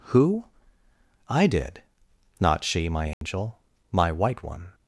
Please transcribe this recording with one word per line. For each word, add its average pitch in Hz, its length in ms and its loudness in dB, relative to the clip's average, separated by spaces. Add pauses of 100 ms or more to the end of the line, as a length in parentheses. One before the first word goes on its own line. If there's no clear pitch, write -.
"Who?" 175 400 4 (840)
"I 151 160 2
did. 92 380 -2 (560)
Not 78 240 2
she, 85 260 -2
my 80 160 -2
angel; 92 560 -8 (320)
my 85 220 0
white 104 320 -2
one!" 87 240 -14 (180)